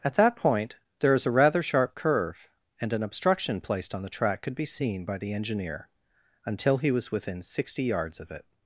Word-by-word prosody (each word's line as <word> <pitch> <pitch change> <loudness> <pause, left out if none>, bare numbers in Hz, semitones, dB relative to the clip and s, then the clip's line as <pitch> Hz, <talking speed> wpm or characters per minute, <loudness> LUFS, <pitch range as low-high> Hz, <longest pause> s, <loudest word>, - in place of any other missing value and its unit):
At 140 - -2
that 230 +3 +6
point 125 - 0 0.2
there 140 -2 +5
is 135 - +3
a 125 - +2
rather 150 +7 +6
sharp 135 -5 +1
curve - - -1 0.3
and 115 -1 -4
an 110 -1 -1
obstruction 150 - +1
placed 95 -4 -3
on 100 - -6
the 95 - -9
track 105 -2 -1
could 130 - -7
be 155 - -4
seen 120 -11 +1
by 100 +1 -5
the 100 +2 -6
engineer 105 -7 -5 0.6
until 135 +7 +1
he 140 +2 +1
was 125 -3 0
within 100 -4 -5
sixty 130 - 0
yards 90 -10 -2
of - - -15
it. - - -13
115 Hz, 210 wpm, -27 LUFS, 100-140 Hz, 0.6 s, that